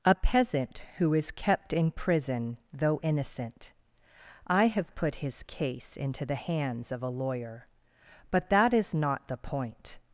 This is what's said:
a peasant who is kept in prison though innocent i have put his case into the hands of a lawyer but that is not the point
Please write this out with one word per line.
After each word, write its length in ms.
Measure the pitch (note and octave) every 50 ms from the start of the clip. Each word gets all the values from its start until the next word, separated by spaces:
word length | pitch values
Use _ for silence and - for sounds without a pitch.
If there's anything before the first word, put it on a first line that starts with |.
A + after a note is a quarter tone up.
| _
a 120 | F#3 F#3
peasant 680 | - - - - B3+ B3+ - - C#3 C3 - - - - - -
who 160 | - F3+ D#3 D#3
is 180 | D#3 D#3 -
kept 420 | - - - G#3 F#3+ - _ - D#3+
in 180 | E3 D#3+ D#3+
prison 640 | - - - - E3+ D#3+ C3+ C#3 B2+ A#2+ A#2 A#2 A#2 - _ _ -
though 280 | C3+ D#3 D3+ D#3 D3
innocent 720 | - D#3+ D3+ D3 C#3 - - - A#2+ A2+ - - - - _ _ _ _ _ _ _ _ _ - - - - - -
i 200 | - F3+ F#3+ A3
have 280 | A#3 G#3+ G#3+ E3+ - -
put 200 | - F3 D3+ -
his 280 | - C#3+ C#3 - - -
case 540 | - - - D#3+ C3 B2+ B2 - - -
into 280 | - C#3 C#3 C3 - D3
the 100 | B2 C#3+
hands 560 | B2+ - - E3 D#3 C#3+ C3 A#2 A#2 B2 -
of 120 | C3 A#2+ B2+
a 60 | B2+
lawyer 580 | B2 B2+ C3 C3 C3 B2 A#2 A2+ A2+ A#2 - _ _ _ _ _ _ _ _ - - - - -
but 180 | - F#3 - -
that 240 | G3+ G3 A3 A#3+ B3
is 220 | A3+ G3+ - -
not 320 | D#3 D3+ C#3+ C#3 - _
the 100 | - C3
point 640 | - - - D3 C#3 B2+ A2+ G#2 _ - - - - _ _